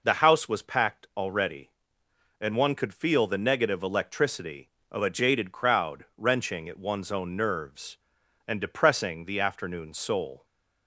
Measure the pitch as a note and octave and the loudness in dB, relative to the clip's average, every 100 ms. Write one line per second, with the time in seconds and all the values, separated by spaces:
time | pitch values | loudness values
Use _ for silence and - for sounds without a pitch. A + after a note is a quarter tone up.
0 | A#2 G#2 D#3 D#3+ - G#2+ - C3 A2 - | 2 6 6 6 2 -4 0 0 0 -2
1 | - - F#2+ G2+ F#2+ C#2+ C2+ _ _ _ | -12 -6 -2 0 0 -4 -18 _ _ _
2 | _ _ _ _ G#2+ A2 C#3+ C3+ G#2+ - | _ _ _ _ -2 2 2 0 -6 -4
3 | E3 D3 G2+ G2 A2+ C3 A2 F#2+ F#2 G2 | 0 2 2 0 0 2 0 0 -2 -2
4 | F#2 - C#3+ - E2 C#2+ - _ _ - | -4 -2 -2 0 -10 -12 -18 _ _ -2
5 | G2+ E2+ B2 C3 F#2 - B2 A2 E2 C#2 | -2 0 0 2 -2 -2 2 2 0 -8
6 | - - A2 B2+ - F2+ E2 - G2 G2+ | -18 -2 0 2 -2 -8 -8 -8 -4 -2
7 | F2+ G2 F2+ F#2 A2 F2 D2 - - - | -2 -4 -4 -2 -2 -2 -6 -14 -16 -16
8 | _ _ _ _ - G#2+ G2 - D#3+ - | _ _ _ _ -8 -6 -6 4 4 4
9 | G2+ E2 E2+ G2+ G2 - F#2 F2 D#2 D#2 | -4 -6 -6 -2 -2 -2 -8 -6 -8 -8
10 | - G2+ D2 C2+ _ _ _ _ | -2 -2 -2 -10 _ _ _ _